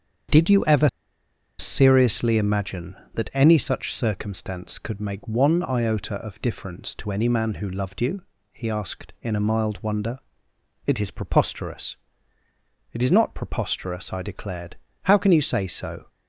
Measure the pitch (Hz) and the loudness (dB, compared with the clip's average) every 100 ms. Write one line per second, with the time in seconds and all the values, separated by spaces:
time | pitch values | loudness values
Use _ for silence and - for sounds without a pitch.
0 | _ _ - 147 165 196 156 143 147 _ | _ _ 4 4 6 2 4 2 2 _
1 | _ _ _ _ _ - - - 135 131 | _ _ _ _ _ 0 2 6 6 6
2 | 123 - 117 113 104 104 98 90 85 - | 4 2 2 2 2 0 -2 -8 -12 -16
3 | - - 113 139 147 165 - 131 - - | -10 -6 -4 4 6 6 4 0 2 2
4 | 117 101 104 - - 92 90 - - 101 | 2 -2 -2 -2 -2 -8 -2 -4 -2 -6
5 | 104 101 - 117 143 170 175 127 117 110 | -4 -6 -4 2 2 2 0 -2 0 -2
6 | - 101 110 - 120 - 95 85 - - | -4 -6 -8 -4 -4 -4 -10 -8 -6 -4
7 | 107 98 120 117 113 82 98 92 95 - | -4 -2 0 0 -2 -4 -6 -4 -6 -2
8 | 123 190 _ _ _ - 113 107 101 - | -4 -4 _ _ _ -8 -6 -4 -4 -8
9 | - - 117 104 107 113 110 104 110 107 | -12 -10 -4 -2 0 0 -2 -4 -6 -4
10 | 107 127 _ _ _ _ _ _ - 131 | -6 -8 _ _ _ _ _ _ -4 -2
11 | 101 - 98 156 - - 87 80 - - | -2 -4 0 2 2 -2 -8 -6 -8 -8
12 | _ _ _ _ _ _ _ _ _ 117 | _ _ _ _ _ _ _ _ _ -2
13 | 127 196 - - 101 - 104 - 92 87 | 2 2 0 -6 -6 -4 -4 -4 -6 -2
14 | - 92 92 - 104 90 87 - _ _ | -2 -2 -8 -8 -8 -8 -10 -16 _ _
15 | - 202 196 165 - 113 95 - 85 82 | 0 2 4 4 2 0 0 -2 -2 -10
16 | - _ | -14 _